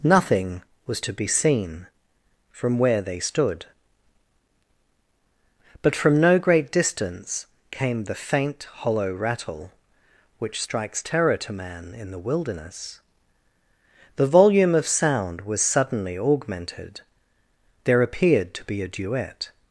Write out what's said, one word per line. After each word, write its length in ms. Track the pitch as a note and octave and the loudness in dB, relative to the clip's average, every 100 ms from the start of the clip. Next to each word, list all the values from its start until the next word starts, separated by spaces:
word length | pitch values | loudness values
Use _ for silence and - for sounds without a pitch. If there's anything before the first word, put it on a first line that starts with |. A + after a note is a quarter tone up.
Nothing 600 | D3 F#3 - G2+ F#2 F2+ _ _ - | 6 4 4 0 0 -8 _ _ -8
was 120 | A#2 | -6
to 120 | - | -6
be 160 | G2 G2+ | -6 -2
seen 580 | - D#3 B2+ F2+ D#2+ F2+ _ _ _ _ _ _ | 0 2 2 -2 -10 -16 _ _ _ _ _ _
from 280 | - B2 A#2+ | -4 -2 2
where 240 | B2+ G#2+ | 2 2
they 180 | F#2+ F2+ | -2 -6
stood, 460 | - - B2+ E2 - _ _ _ _ _ _ _ _ _ _ _ _ _ _ _ _ _ _ _ _ - | -4 0 0 -2 -12 _ _ _ _ _ _ _ _ _ _ _ _ _ _ _ _ _ _ _ _ 0
but 120 | D3+ | 0
from 240 | - D#3 D3 | 2 2 4
no 200 | E3+ F3+ | 6 4
great 340 | F3+ E3 C3+ | 4 2 4
distance 760 | F3+ E3 - F#2 F2+ G2+ - - _ _ | 0 0 -4 -6 -8 -10 -12 -12 _ _
came 340 | - C3 A#2 | -6 -4 -2
the 100 | G2+ | -6
faint 520 | F#2+ - C#3+ C#3+ C#3 - - | -8 -2 -2 -2 -6 -18 -6
hollow 360 | A#2+ A2 F#2+ | -2 0 -2
rattle 640 | F#2 A2 A#2+ - D#2 F#2 _ _ _ _ _ _ _ | -2 -4 -4 -8 -12 -14 _ _ _ _ _ _ _
which 240 | A2 - | -8 -6
strikes 420 | - A#2 G#2+ - | -6 -6 -6 -10
terror 340 | - D#3+ E3 A2 | -4 0 2 0
to 140 | - | -4
man 420 | G2 F#2 F2 F2 | -10 -10 -12 -14
in 180 | A2+ G2 | -12 -12
the 60 | F#2 | -8
wilderness. 840 | G2 D#3+ D3 F2 D2+ - - - _ _ _ _ _ _ _ _ _ _ - | -4 -4 -4 -8 -10 -14 -16 -18 _ _ _ _ _ _ _ _ _ _ -14
The 120 | - C#3 | -2 6
volume 460 | E3+ G#3 G3 F#3 | 8 8 6 4
of 140 | E3 - | 2 0
sound 540 | - D#3 C3 F#2 E2+ | 0 2 2 -2 -8
was 200 | G2+ G#2+ | -6 -2
suddenly 560 | - C#3+ C3 A#2 F#2 F2+ | 0 0 0 -2 -4 -2
augmented: 840 | B2 D3 A#2 F#2 E2+ - F2 - _ _ _ _ _ _ _ _ | 0 0 -2 -8 -8 -12 -14 -16 _ _ _ _ _ _ _ _
there 180 | - B2 | 2 2
appeared 500 | A#2+ - F3+ B2+ F#2 | 2 2 4 4 2
to 120 | - | -10
be 180 | - G#2 | -8 -6
a 60 | F#2 | -6
duet. 600 | - F#2+ C3 E2+ - - _ _ | -6 -6 -4 -6 -10 -16 _ _